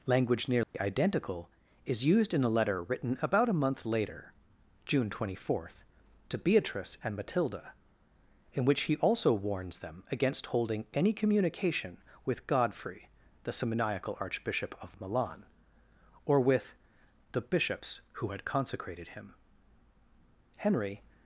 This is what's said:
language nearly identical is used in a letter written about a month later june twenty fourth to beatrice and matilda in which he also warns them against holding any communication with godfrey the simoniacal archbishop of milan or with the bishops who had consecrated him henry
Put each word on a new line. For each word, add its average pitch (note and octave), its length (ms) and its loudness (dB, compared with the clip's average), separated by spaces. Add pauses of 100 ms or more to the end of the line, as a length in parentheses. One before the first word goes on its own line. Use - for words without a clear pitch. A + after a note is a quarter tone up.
language B2 420 2
nearly A#2+ 320 0
identical G2+ 680 0 (360)
is A#2+ 200 -2
used G3+ 280 4
in C#3+ 100 4
a A#2+ 60 4
letter G#2 320 2
written A#2+ 400 -2
about G#3 280 2
a F#3 100 2
month C3+ 260 0
later A2 480 -2 (500)
june B2 280 0
twenty F#2+ 340 -6
fourth E2+ 380 -4 (440)
to - 120 -4
beatrice E3+ 640 2
and G#2+ 120 -4
matilda G#2 580 -4 (800)
in C3 120 0
which C#3+ 180 4
he D3+ 120 2
also F3+ 360 4
warns G2 460 -2
them E2+ 340 -12
against C3 360 -2
holding A2 480 -2
any F#3 180 4
communication F#3+ 840 0 (260)
with - 220 -2
godfrey A2 600 -2 (340)
the - 80 -4
simoniacal A2+ 680 0
archbishop - 640 -4
of - 180 -16
milan G#2 460 -2 (800)
or C#3+ 140 4
with C3 340 2 (600)
the B2 80 0
bishops - 600 -2 (120)
who A2 160 -4
had G2 140 -8
consecrated F#2 680 -4
him G#2 260 -16 (1200)
henry G#2+ 460 -2 (220)